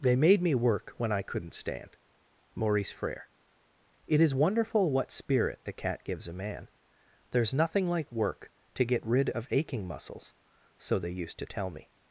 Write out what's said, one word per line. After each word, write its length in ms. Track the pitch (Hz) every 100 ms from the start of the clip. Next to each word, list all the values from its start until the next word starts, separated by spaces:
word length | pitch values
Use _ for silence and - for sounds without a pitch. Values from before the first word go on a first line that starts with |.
"They 140 | 131
made 260 | 127 156 196
me 140 | 175
work 400 | 127 120 101 - -
when 140 | 113
I 100 | 101
couldn't 320 | - 107 82
stand, 420 | - - 62 - - _ _ _ _ _
Maurice 340 | - 110 104 98
Frere. 400 | - 85 64 - _ _ _ _ _ _ _ -
It 120 | 151
is 140 | 160
wonderful 580 | 131 160 220 220 214 180
what 200 | 131 -
spirit 520 | - - 131 87 53
the 100 | -
cat 300 | - 92 -
gives 240 | - 87 92
a 60 |
man. 360 | 90 104 80 101 _ _ _ _ _ _
There's 240 | 123 110
nothing 340 | 135 165 202 180
like 240 | 175 156
work 400 | 113 101 - - _ _
to 120 | -
get 200 | 120 123
rid 240 | 110 127 139
of 240 | 120 120
aching 340 | 123 160 117 90
muscles 460 | 73 - - - _ _ _ _ _
so 180 | - 104
they 140 | 90
used 260 | 92 82 -
to 80 |
tell 240 | - - 95
me." 220 | 85 - _ _